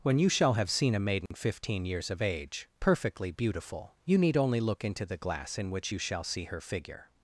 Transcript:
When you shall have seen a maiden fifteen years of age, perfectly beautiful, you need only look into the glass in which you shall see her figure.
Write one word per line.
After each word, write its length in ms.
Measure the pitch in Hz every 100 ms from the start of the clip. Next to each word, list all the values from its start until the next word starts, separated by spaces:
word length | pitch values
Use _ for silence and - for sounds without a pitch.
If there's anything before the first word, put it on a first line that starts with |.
When 140 | 139 135
you 120 | 185
shall 240 | - 151
have 180 | 113 98
seen 240 | - 135
a 40 | 107
maiden 360 | 101 98 90
fifteen 500 | - 117 - - 98
years 240 | 90 90 -
of 140 | 90
age, 440 | 104 82 73 - - _
perfectly 500 | - 175 110 - 92
beautiful, 640 | 82 113 87 - 85 95 _
you 140 | - 190
need 180 | 170
only 240 | 143 135 120
look 240 | 113 101
into 220 | 107 98
the 100 | 101
glass 440 | 92 92 78 69 -
in 100 | 95
which 240 | 95 -
you 60 | 98
shall 260 | - 90
see 220 | 82 - 85
her 160 | 85
figure. 480 | - 95 - 71 - _